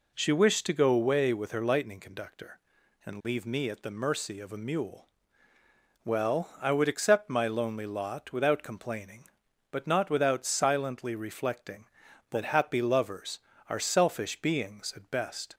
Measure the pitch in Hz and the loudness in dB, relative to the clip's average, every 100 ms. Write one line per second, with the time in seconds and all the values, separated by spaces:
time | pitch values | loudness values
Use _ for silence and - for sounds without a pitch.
0 | _ - - 151 208 - - 151 139 123 | _ -4 0 4 4 4 -2 4 6 6
1 | 117 143 135 110 104 113 117 139 117 98 | 4 4 2 0 -2 -2 2 0 0 -14
2 | 95 101 101 - - - _ _ _ _ | -14 -12 -12 -14 -18 -18 _ _ _ _
3 | - 101 113 120 104 131 127 104 110 104 | -12 -8 -4 -4 -4 -4 -4 -6 -10 -4
4 | 135 147 - 98 101 107 113 160 104 - | -2 -2 -6 -10 -10 -8 -4 -4 -4 -10
5 | _ _ _ _ _ _ _ _ _ _ | _ _ _ _ _ _ _ _ _ _
6 | 117 110 110 143 180 - 135 143 147 - | -2 0 2 0 -4 -4 0 2 2 2
7 | - 208 - 123 113 110 117 110 104 104 | 4 4 4 0 0 0 -2 -4 -6 -4
8 | 98 117 - 127 143 147 - 107 123 110 | -4 -6 -8 0 2 2 -2 -10 -8 -8
9 | 95 110 - _ _ _ _ 135 156 175 | -10 -20 -20 _ _ _ _ -8 0 0
10 | 190 147 139 127 - - 139 143 135 123 | 2 2 4 2 -2 2 2 2 -2 -6
11 | 127 113 107 - 127 120 - 101 - _ | -6 -6 -8 -4 -4 -4 -12 -16 -18 _
12 | - - _ 117 - 151 - 123 117 131 | -20 -20 _ -4 2 2 2 0 2 2
13 | 107 95 - - _ _ - 113 - 185 | 0 -8 -12 -14 _ _ -8 -4 0 4
14 | 175 - 101 - 156 156 98 104 - 123 | 2 0 -6 -4 -2 -2 -4 -10 -12 -12
15 | 101 127 101 - - | -6 -6 -4 -10 -14